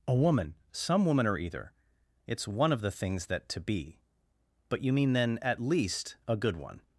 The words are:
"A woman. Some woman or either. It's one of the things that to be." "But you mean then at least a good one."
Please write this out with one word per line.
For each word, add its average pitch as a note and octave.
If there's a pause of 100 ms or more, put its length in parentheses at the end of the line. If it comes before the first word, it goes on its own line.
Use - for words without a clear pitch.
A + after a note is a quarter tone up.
"A B2+
woman. B2 (160)
Some F#3+
woman C#3
or G2+
either. D#2 (540)
It's -
one A#2+
of A#2+
the G2+
things F#2
that -
to -
be." E2 (720)
"But B2
you C3
mean C#3
then A#2+
at B2+
least B2 (120)
a A2+
good G#2
one." C2 (160)